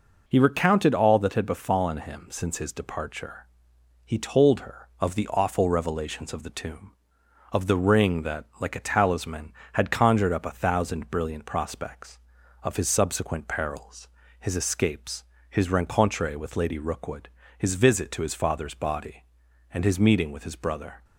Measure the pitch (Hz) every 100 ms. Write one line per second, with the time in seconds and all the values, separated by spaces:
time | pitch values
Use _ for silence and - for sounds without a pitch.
0 | _ _ _ 131 135 135 180 202 160 101
1 | 107 107 98 - 92 87 - 95 90 76
2 | 76 73 - - 87 - 76 - - -
3 | 78 - - - - _ _ _ _ _
4 | _ 110 - 131 143 117 - - - _
5 | 92 95 101 - 98 - 90 85 82 78
6 | 76 - 78 78 71 - 80 76 - _
7 | _ _ _ _ _ 101 95 95 92 107
8 | 101 85 78 76 - - 90 - - 104
9 | 98 85 - 80 78 - - - 98 -
10 | 117 113 95 82 85 - 90 90 85 82
11 | 76 87 80 78 - 85 76 - - -
12 | - - _ _ _ _ - - - -
13 | 90 - - 80 - - 76 71 - -
14 | - _ _ _ - 90 - - 87 71
15 | - - _ _ _ - 87 92 85 -
16 | 107 - 80 73 78 - 85 78 78 78
17 | - 73 - _ - _ 98 92 127 104
18 | 78 - 80 - 85 78 73 - 78 76
19 | 76 - _ _ _ _ _ 92 98 90
20 | 107 101 78 71 82 - 82 76 76 -
21 | _